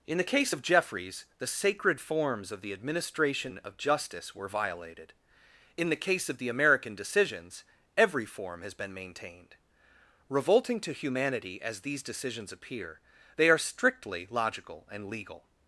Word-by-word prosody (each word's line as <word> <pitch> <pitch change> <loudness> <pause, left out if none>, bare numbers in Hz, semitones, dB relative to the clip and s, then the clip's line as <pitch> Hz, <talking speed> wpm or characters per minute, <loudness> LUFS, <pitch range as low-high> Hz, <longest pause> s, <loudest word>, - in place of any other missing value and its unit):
In 160 - -2
the 185 - +4
case 270 +6 +3
of - - -3
Jeffries, 100 - +2
the 125 - -6
sacred 200 +9 +2
forms 135 - -2
of 100 - -9
the 100 0 -7
administration 145 - -1
of - - -13
justice - - -1
were 100 - -9
violated. 85 -6 -5 0.6
In 170 0 0
the 155 - 0
case 185 -2 +1
of - - -5
the 125 -1 -3
American 125 -3 +5
decisions, 100 - 0 0.3
every - - +5
form 85 -2 -10
has 100 +1 -10
been 100 +1 -8
maintained. 90 -1 -14 0.7
Revolting 220 - +4
to 180 -7 -5
humanity 130 -9 -3
as 115 -4 -5
these 140 +3 -5
decisions 115 -7 -7
appear, - - -11 0.4
they 160 - +7
are 160 - +10
strictly 250 - 0
logical 115 -2 -3
and 100 -1 -10
legal. 105 -1 -10
125 Hz, 155 wpm, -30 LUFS, 100-160 Hz, 0.7 s, are